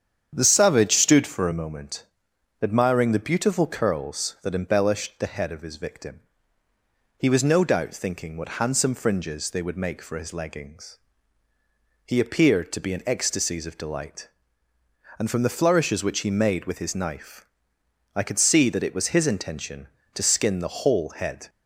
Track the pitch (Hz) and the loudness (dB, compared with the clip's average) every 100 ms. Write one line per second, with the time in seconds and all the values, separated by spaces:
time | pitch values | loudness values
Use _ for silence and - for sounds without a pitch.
0 | _ _ _ - 127 - 202 127 104 - | _ _ _ 0 2 6 6 6 6 4
1 | - 151 143 - 90 82 80 73 71 - | 6 6 6 -2 -2 -2 -6 -10 -12 -14
2 | - _ _ _ _ _ 107 113 123 123 | -16 _ _ _ _ _ 0 2 4 4
3 | 120 107 107 175 220 185 156 - 107 78 | 4 2 0 0 0 0 -2 0 0 0
4 | 69 - - - 101 90 90 104 101 104 | -6 -8 -8 -6 -4 -4 0 2 2 0
5 | - _ 101 - 85 80 80 78 82 - | -6 _ -8 -4 -6 -6 -12 -10 -12 -10
6 | - 73 _ _ _ _ _ _ _ _ | -16 -16 _ _ _ _ _ _ _ _
7 | _ _ 131 127 139 170 180 98 76 - | _ _ 2 4 4 2 4 0 -2 -6
8 | 98 87 82 80 - - 117 131 135 123 | -8 -6 -10 -10 -10 -4 -2 0 -2 0
9 | 117 95 82 78 - 92 85 87 90 85 | -2 -2 -4 -8 -6 -6 -6 -6 -6 -8
10 | - 82 82 85 78 78 71 78 - - | -10 -10 -8 -10 -10 -12 -16 -18 -20 -20
11 | _ _ _ _ _ _ _ _ _ _ | _ _ _ _ _ _ _ _ _ _
12 | - 123 113 - 156 95 82 - 95 90 | -2 0 0 4 6 6 0 -6 -4 -4
13 | - 113 - 95 - 85 80 - 80 73 | -4 -2 -4 -2 -4 -4 -8 -10 -8 -8
14 | 76 - - _ _ _ _ _ _ _ | -10 -14 -20 _ _ _ _ _ _ _
15 | - - 110 120 120 - 165 175 147 101 | -20 -6 -2 0 0 2 4 4 2 0
16 | 101 - 107 98 110 90 90 87 87 95 | -2 -2 -2 2 2 0 -4 -6 -6 -4
17 | 87 73 - - _ _ _ _ _ _ | -6 -6 -16 -20 _ _ _ _ _ _
18 | _ 98 95 104 - 165 123 92 85 92 | _ -4 -4 0 4 6 4 2 -2 -4
19 | - 170 156 101 - 78 - 71 71 _ | 0 0 2 -2 -6 -10 -10 -12 -16 _
20 | _ - - - 113 92 85 - 143 110 | _ -4 0 2 2 0 -4 0 2 2
21 | 76 - 85 67 - _ | -2 -6 -6 -8 -18 _